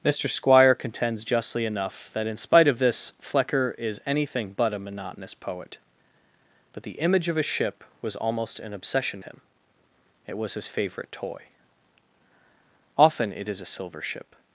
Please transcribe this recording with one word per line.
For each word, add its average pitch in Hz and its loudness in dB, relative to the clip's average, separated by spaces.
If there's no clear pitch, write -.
Mister - 0
Squire 131 8
contends 117 -2
justly 117 -2
enough 104 -4
that 110 -2
in 110 -4
spite 165 6
of 123 2
this 123 2
Flecker 131 0
is 110 -4
anything 139 -2
but 113 2
a 101 -4
monotonous 98 -10
poet. - -10
But 110 -12
the 107 -10
image 175 2
of 160 -2
a 156 0
ship - -2
was 110 -4
almost 113 -4
an 107 -10
obsession 101 -4
him. - -16
It 95 -8
was 110 -4
his 104 -6
favourite - -4
toy. - -10
Often 127 4
it 98 -6
is 98 -4
a 87 -10
silver 78 -6
ship. - -10